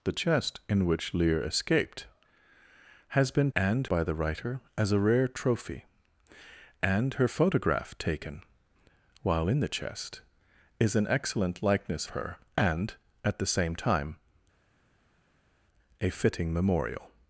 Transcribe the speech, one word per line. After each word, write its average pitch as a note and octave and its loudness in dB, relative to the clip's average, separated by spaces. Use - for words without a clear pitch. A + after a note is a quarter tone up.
The - 0
chest - 0
in G2 4
which E2 0
Lear D#2+ 4
escaped - -2
has C#3 2
been C#3+ 2
and G2+ 2
by E2+ 2
the E2 -2
writer D#2+ -4
as G#2 2
a G2+ 4
rare A#2 4
trophy, - -4
and G#2 2
her B2+ 2
photograph - 0
taken, D2+ -6
while E2 2
in C#3+ 2
the G#2 0
chest, - -10
is A2+ 2
an G#2 2
excellent G2 -2
likeness G2 -2
her - -8
and, F#2 0
at - -2
the F#2+ -2
same E2 0
time, E2 -2
a F#2 0
fitting F2+ 0
memorial. E2 0